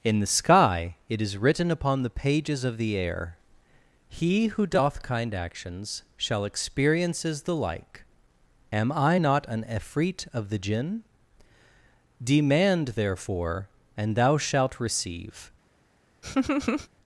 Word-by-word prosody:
"In 110 -2 +2
the 100 - 0
sky 85 -3 +5
it 110 -1 -3
is 100 -2 -3
written 155 - +3
upon 135 -4 0
the 120 - -2
pages 145 +3 -1
of 125 -3 -2
the 110 -3 -2
air: 85 -2 -5 0.7
'He 190 - +1
who 215 -1 0
doth 145 -6 +1
kind 115 -4 -3
actions 90 +2 -8
shall 100 -1 -1
experiences 155 +6 0
the 175 0 -2
like.' 150 - -6 0.7
Am 110 +6 0
I 155 +5 +4
not 145 -4 +3
an 110 -1 -5
Efreet 125 - -3
of 115 -5 -5
the 110 0 -3
Jinn? 120 - -3 1.2
Demand, 150 +4 +4
therefore, 95 -4 -4 0.3
and 105 0 -2
thou 125 +5 +5
shalt 135 -2 0
receive." 90 -6 -4
120 Hz, 125 wpm, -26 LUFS, 100-150 Hz, 1.2 s, sky